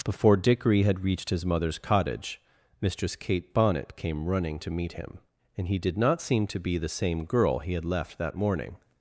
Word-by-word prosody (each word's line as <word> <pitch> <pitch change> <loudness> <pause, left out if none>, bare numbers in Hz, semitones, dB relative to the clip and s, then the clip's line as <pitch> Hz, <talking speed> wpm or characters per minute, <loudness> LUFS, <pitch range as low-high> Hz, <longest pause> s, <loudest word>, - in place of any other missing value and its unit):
Before 105 0 +6
Dickory 110 0 +4
had 95 -2 +2
reached 95 -2 -1
his 90 -1 -1
mother's 85 -2 0
cottage - - -1 0.4
Mistress - - -2
Kate 90 -2 -3
Bonnet 105 - +2
came 80 -2 -5
running 85 -4 -1
to - - -7
meet 85 +1 -4
him, - - -12 0.4
and 95 - -4
he 100 +1 0
did 95 +2 -2
not 145 +9 +3
seem 110 -6 +1
to 100 - -5
be 90 0 -2
the 80 -2 -4
same 85 -6 -2
girl - - +3
he 90 +4 -6
had 85 -1 -3
left 85 -2 -4
that - - -4
morning. 100 -3 -2
90 Hz, 200 wpm, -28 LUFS, 85-100 Hz, 0.4 s, Before